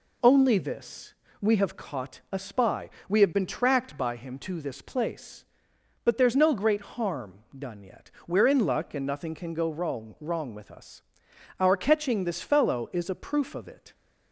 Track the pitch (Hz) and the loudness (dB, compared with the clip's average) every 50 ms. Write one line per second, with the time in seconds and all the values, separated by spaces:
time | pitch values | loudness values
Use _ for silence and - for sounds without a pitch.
0 | _ _ _ _ - 240 277 277 269 262 226 185 131 143 120 110 - - - - | _ _ _ _ 6 6 8 8 6 6 4 2 2 -2 -6 -8 -10 -16 -16 -18
1 | - - _ _ _ _ _ _ 196 208 226 185 202 - - - - - - 131 | -18 -20 _ _ _ _ _ _ 2 2 4 4 2 -2 -2 -12 -12 -6 -6 -6
2 | 127 127 - - _ _ - 190 - - - - 247 202 139 104 87 - - - | -6 -6 -12 -20 _ _ -8 -8 -8 -4 -2 0 2 2 0 -2 -6 -10 -16 -20
3 | - - 196 220 202 175 160 202 185 - - - 240 254 269 254 254 - - 143 | -6 0 4 4 4 6 4 -2 -2 -2 -2 0 2 2 2 2 0 -4 -6 -4
4 | 135 120 120 117 117 131 127 135 - - 180 165 139 143 127 - - - - 262 | -4 -4 -4 -6 -10 -12 -12 -10 -8 -6 -6 -4 -6 -6 -8 -8 -16 -6 -4 -2
5 | 233 160 - - - - - - _ _ _ _ _ _ _ _ _ _ _ _ | -2 -2 -4 -8 -16 -18 -20 -20 _ _ _ _ _ _ _ _ _ _ _ _
6 | _ 240 226 233 254 240 214 269 302 320 269 185 202 220 208 202 202 - - 240 | _ 0 2 4 2 4 4 4 4 4 2 2 0 0 0 0 -4 -12 -6 -4
7 | 233 202 165 131 110 95 92 107 _ _ - 135 139 123 107 101 101 92 - - | -2 -2 -2 -4 -8 -10 -14 -20 _ _ -12 -10 -10 -10 -10 -12 -16 -18 -20 -20
8 | _ - _ - - - 170 190 220 262 294 269 208 147 123 139 170 - - 135 | _ -20 _ -20 -8 0 2 4 4 4 4 4 4 2 2 0 -2 -4 -6 -4
9 | 139 139 139 - - 160 160 - 175 165 165 151 165 165 151 151 180 165 135 113 | -2 -2 -4 -4 -4 -8 -6 -6 -8 -6 -2 -2 -2 -2 -2 -4 -4 -4 -4 -6
10 | 113 110 - _ 151 156 170 165 151 127 104 104 101 - - 95 - - - - | -8 -12 -16 _ -6 -4 -4 -4 -4 -6 -8 -12 -14 -14 -18 -18 -18 -20 -20 -20
11 | _ _ _ _ _ _ _ - - - - - 190 185 190 190 - - 311 302 | _ _ _ _ _ _ _ -20 -20 -20 -4 2 4 4 4 4 4 4 4 4
12 | - 269 233 202 185 175 165 - - - 285 294 262 180 131 120 120 - - 175 | 4 -2 0 0 0 -2 -4 -6 -2 2 2 4 4 2 0 -2 -4 -4 -4 -4
13 | 170 - 180 - - - - 294 277 - - 127 98 - - - _ - _ _ | -2 -2 -6 -8 -6 -4 -2 -2 -2 -4 -8 -10 -10 -12 -16 -18 _ -20 _ _
14 | _ _ _ _ _ _ | _ _ _ _ _ _